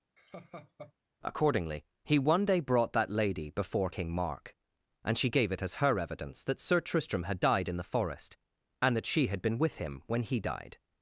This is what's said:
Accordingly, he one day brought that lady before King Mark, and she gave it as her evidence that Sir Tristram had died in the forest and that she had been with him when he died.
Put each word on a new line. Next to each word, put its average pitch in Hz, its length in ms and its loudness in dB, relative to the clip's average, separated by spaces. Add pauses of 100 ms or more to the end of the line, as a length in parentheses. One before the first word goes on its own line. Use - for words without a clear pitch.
(1200)
Accordingly, 87 600 0 (200)
he 151 140 2
one 160 280 4
day 190 140 4
brought 123 340 2
that 110 180 2
lady 95 380 0
before 95 400 0
King 85 220 -4
Mark, 85 460 -4 (480)
and 113 140 0
she 131 120 2
gave 110 220 2
it 92 100 -2
as 92 140 -2
her 135 240 2
evidence 73 440 -6
that - 160 -2
Sir 175 200 4
Tristram 110 440 0
had 95 180 -2
died 110 280 2
in 87 100 -2
the 87 60 -4
forest 92 540 -4 (440)
and 127 140 2
that 110 100 0
she 147 220 2
had 95 140 -2
been 113 160 0
with 156 200 0
him 73 280 -6
when 120 160 0
he 117 180 -2
died. 62 380 -6 (240)